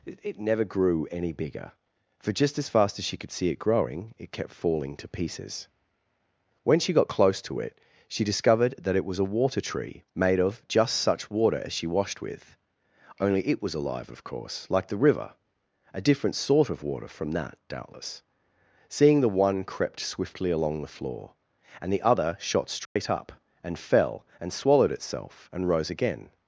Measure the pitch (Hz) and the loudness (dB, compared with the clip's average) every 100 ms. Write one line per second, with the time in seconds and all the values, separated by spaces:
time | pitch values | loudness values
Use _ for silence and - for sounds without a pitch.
0 | - - - - 107 113 104 98 92 82 | -16 -10 -10 -6 -2 0 0 2 4 2
1 | 73 87 87 76 76 - 50 _ _ _ | -2 -4 -4 -4 -8 -8 -12 _ _ _
2 | _ _ - 101 143 - 139 110 101 - | _ _ -6 0 0 0 2 4 4 0
3 | 92 - - - 90 73 107 113 67 73 | -8 -8 -10 -2 -2 0 0 0 0 -4
4 | 113 - 90 - - - 87 80 69 73 | -10 -14 -14 -10 -10 -4 -2 -2 -4 -10
5 | - - 82 - 50 - - _ _ _ | -12 -6 -6 -6 -12 -14 -16 _ _ _
6 | _ _ _ _ _ _ - 165 - 151 | _ _ _ _ _ _ 2 2 4 2
7 | - - 98 98 - 64 57 _ _ _ | 2 4 4 4 -6 -6 -6 _ _ _
8 | _ - 104 104 123 113 123 - 95 95 | _ -2 -2 2 4 4 4 0 0 0
9 | 85 92 95 107 127 - - 65 55 - | 0 -2 -2 0 0 -2 -4 -6 -8 -12
10 | _ 85 92 92 92 110 _ 110 113 - | _ 0 2 4 2 0 _ 2 2 2
11 | - 87 - 104 113 73 - - 85 87 | 0 0 -2 2 2 2 -6 -6 -2 0
12 | 98 - 53 - - _ _ _ _ _ | -2 -6 -8 -10 -14 _ _ _ _ _
13 | - - 98 98 127 - 101 78 69 62 | -20 -2 0 2 0 -2 -2 -4 -4 -6
14 | 57 58 - 62 57 - - 92 - 104 | -10 -16 -12 -10 -10 -14 -2 -2 -2 2
15 | 147 80 53 _ _ _ _ _ _ 95 | 2 2 -4 _ _ _ _ _ _ -2
16 | 110 139 101 - - 143 147 78 73 65 | 0 2 0 -2 2 4 4 -2 -4 -6
17 | 53 - 76 82 71 - _ 67 - - | -8 -8 -4 -4 -4 -12 _ -12 -12 -14
18 | - - _ _ _ _ _ _ _ - | -14 -14 _ _ _ _ _ _ _ 6
19 | 147 147 123 95 98 98 92 - 90 - | 6 8 4 4 4 2 -6 -4 -4 -4
20 | - - 92 - 92 80 78 78 71 - | -8 -6 -6 -2 0 0 0 -2 -8 -8
21 | 69 57 50 _ _ _ _ - 92 98 | -8 -8 -12 _ _ _ _ -10 -4 0
22 | 113 107 80 87 - 98 - - - 104 | 4 4 2 -2 0 0 0 -10 -6 -6
23 | - 92 - - _ _ 87 87 - 123 | -2 -4 -6 -20 _ _ -8 -8 4 4
24 | 69 53 _ _ 87 - 135 143 95 - | 4 -4 _ _ -8 -2 4 6 4 0
25 | - 64 50 - - 87 90 82 80 85 | -8 -8 -10 -18 -12 -4 0 2 0 -2
26 | 120 64 50 _ | -2 -2 -12 _